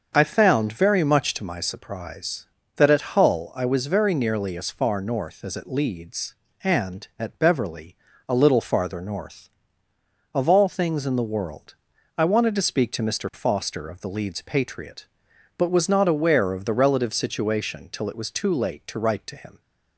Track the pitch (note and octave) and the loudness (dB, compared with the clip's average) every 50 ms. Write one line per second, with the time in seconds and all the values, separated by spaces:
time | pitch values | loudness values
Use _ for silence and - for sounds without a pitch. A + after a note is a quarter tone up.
0 | _ _ - D3 D3+ - - - G#3+ G3 D3 A2+ A2 G#2+ G#2+ - F#3 G#3 G#3 F#3 | _ _ 4 4 4 4 4 4 6 6 6 4 2 -2 0 0 2 2 4 2
1 | D#3+ C#3+ D3 C#3+ - - - - G#2+ F2 F2 F2 E2+ - - - - - G2 F#2 | 2 4 2 2 2 -2 -8 -6 -8 -8 -8 -8 -8 -8 -8 -10 -10 -10 -10 -10
2 | F2 D#2+ - F#2+ - - - - - _ _ _ _ _ _ - D3+ C#3+ D3 C#3+ | -10 -12 -12 -12 -12 -12 -14 -14 -16 _ _ _ _ _ _ 4 6 6 6 2
3 | - - - G3+ F#3 B2+ F2+ E2 E2+ E2+ - C3 B2+ B2+ C3 C3 B2 C#3 E3+ G#3 | 2 -2 4 4 4 6 4 0 -4 -10 -6 -4 -2 0 0 -2 -2 0 0 0
4 | G#3+ G3+ F3+ C#3+ A#2+ A2+ A2 G#2+ G2+ G2 F2+ E2+ - - - - C3+ A#2 G#2 G2 | 2 2 0 0 0 0 0 -2 -2 -4 -6 -6 -8 -10 -4 -2 -2 0 0 -2
5 | F#2+ G#2+ A#2+ A2 E2+ D#2 - - - G2 - G#2+ - - C3 C#3 D3 B2+ F#2 E2+ | -2 -4 -4 -4 -4 -6 -10 -12 -10 -8 -8 -8 -8 -4 -4 -2 -2 -2 -4 -6
6 | E2 F2 - - - - _ _ _ _ _ _ - F#3+ F3+ C3 G2 F#2 F#2 F#2+ | -12 -12 -10 -10 -10 -10 _ _ _ _ _ _ -2 0 0 0 0 -4 -8 -12
7 | - _ _ - A2+ G#2 _ _ D#3 E3 F3 C#3+ A2 F2 D#2+ D#2+ E2 E2+ _ _ | -14 _ _ -8 -8 -8 _ _ 2 2 4 2 -2 -4 -6 -10 -14 -16 _ _
8 | _ _ _ _ _ - B2+ B2 C#3+ D3 C3+ A#2 - - - G2+ F2+ F2 F#2 F2 | _ _ _ _ _ -2 2 6 6 6 6 4 2 2 0 0 0 -2 -4 -8
9 | F2+ G#2 G#2 F#2 D2+ - - - - _ _ _ _ _ _ _ _ _ _ _ | -8 -6 -8 -8 -8 -12 -16 -20 -20 _ _ _ _ _ _ _ _ _ _ _
10 | _ _ _ _ _ _ _ C#3+ C3 D3+ F3+ G3+ G3+ F#3 - - F3 E3 D#3+ D3+ | _ _ _ _ _ _ _ -2 2 4 6 6 4 2 2 -2 -2 0 -2 -2
11 | C3 C#3 B2+ B2 A#2 G#2+ G#2+ G#2+ F#2 D#2+ D2+ - _ - _ _ _ _ _ _ | -2 0 0 0 0 0 -2 -4 -4 -4 -8 -12 _ -20 _ _ _ _ _ _
12 | _ _ _ - D#3+ F3 G3+ A#3 A#3 A3+ G#3 G3+ F#3 - - C#3 B2 A#2 - - | _ _ _ 0 0 2 4 2 2 2 0 -2 -4 -2 0 0 0 0 0 -4
13 | A2+ A2 G#2+ - - G2 - - - B2+ G#2 G2 - - - E2+ D2+ D#2 F2 - | -2 -2 -2 -4 -6 -8 -8 -2 -2 0 0 0 -4 -6 -8 -8 -10 -10 -12 -10
14 | - G2 F#2+ G#2+ G#2 G2 E2 - - - - C#3+ B2+ - - - D#2 - - - | -10 -8 -6 -4 -4 -4 -6 -10 -12 -4 -2 -2 -2 -2 -8 -12 -14 -14 -16 -20
15 | - _ _ _ _ _ _ _ _ _ _ - F3+ F3 F3+ F3 E3 - G3+ G3 | -20 _ _ _ _ _ _ _ _ _ _ -2 0 2 2 0 2 2 2 2
16 | G3+ F3+ D#3 D3 D#3 E3+ D#3 B2+ G2+ F#2 F#2+ F#2 G2+ A#2 G#2+ A#2 C3+ C#3 C#3 B2+ | 4 2 2 2 2 4 4 4 4 2 -2 -2 -2 -2 2 2 2 4 4 2
17 | B2 A2 - - - A2+ - - G#2+ G#2+ A2 G#2+ G#2 - - D2 - F2 - - | -2 -2 -2 -4 -4 -4 -4 -4 -2 -2 -2 -2 -4 -6 -10 -12 -14 -16 -8 -6
18 | A2 G2+ - A2+ A2+ - _ - - G3+ F3 C3+ A2 F#2+ D2+ - _ - - A#2 | -6 -6 -6 -8 -10 -8 _ -4 -2 0 0 0 -2 -2 -4 -8 _ -10 -6 0
19 | G#2+ A2 A2 G2 _ - - C#3 - - - _ _ _ _ _ _ _ _ | 0 0 0 0 _ -14 -16 -16 -18 -20 -20 _ _ _ _ _ _ _ _